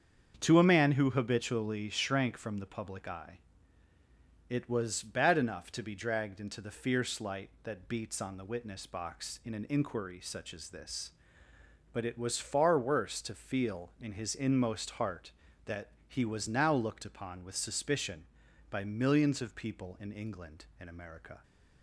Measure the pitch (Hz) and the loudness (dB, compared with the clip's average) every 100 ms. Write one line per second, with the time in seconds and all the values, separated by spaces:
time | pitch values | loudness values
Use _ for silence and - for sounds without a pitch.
0 | _ - _ - - 165 180 170 143 135 | _ -20 _ -4 8 10 10 8 8 6
1 | 139 131 117 120 - 117 107 107 104 - | 4 4 4 2 2 0 0 -2 -2 -2
2 | - 135 123 - 113 101 98 - 98 95 | 2 2 2 -2 -6 -6 -6 -8 -8 -10
3 | - 87 78 92 _ _ _ _ _ _ | -8 -10 -10 -18 _ _ _ _ _ _
4 | _ - - - - 123 - 120 117 101 | _ -20 -20 -20 -4 -4 0 0 0 -4
5 | 110 123 151 165 120 92 - - 104 98 | -4 4 6 6 2 -2 -8 -10 -8 -6
6 | 120 113 107 95 101 - 104 - 131 127 | -2 -2 -2 -6 -10 -10 -12 -4 2 2
7 | 120 - 107 98 98 - - 98 92 117 | 2 -4 -4 -6 -10 -12 -10 -10 -6 -6
8 | 110 - 98 95 95 120 110 95 - 90 | -4 -6 -6 -8 -6 -6 -6 -12 -10 -8
9 | 82 - - - 120 110 - 147 143 117 | -8 -8 -12 -10 -8 -6 0 0 0 -4
10 | 95 90 - - - 85 - 82 76 - | -6 -10 -10 -10 -10 -14 -12 -12 -10 -10
11 | - _ - - - - - - _ 120 | -10 _ -20 -20 -20 -20 -20 -20 _ -4
12 | 117 117 120 - - 139 165 160 120 143 | -2 -2 -2 -2 0 4 6 6 4 0
13 | 95 - - 104 - 131 120 92 87 - | 0 -6 -8 -12 -4 0 0 -2 -10 -12
14 | 117 98 107 - 135 131 120 90 - - | -10 -6 -6 0 2 4 4 0 -8 -2
15 | 110 85 - - - - - 104 - - | -2 -2 -14 -20 -20 -18 -8 -8 -8 -20
16 | _ - 113 107 104 117 156 139 110 - | _ -2 0 -2 -2 2 4 4 0 -6
17 | 101 - 95 90 90 - - - - 139 | -14 -12 -12 -10 -8 -6 -4 -4 -2 -2
18 | - 82 - - - - - 104 101 107 | -2 -8 -14 -20 -20 -20 -6 -6 -4 0
19 | 131 147 147 135 117 - 110 - 92 92 | 4 6 4 2 -4 -6 -8 -8 -12 -10
20 | 101 104 107 92 82 82 - - 90 85 | -10 -8 -8 -8 -14 -16 -20 -16 -14 -14
21 | 85 80 - - _ _ - - | -14 -14 -16 -18 _ _ -20 -20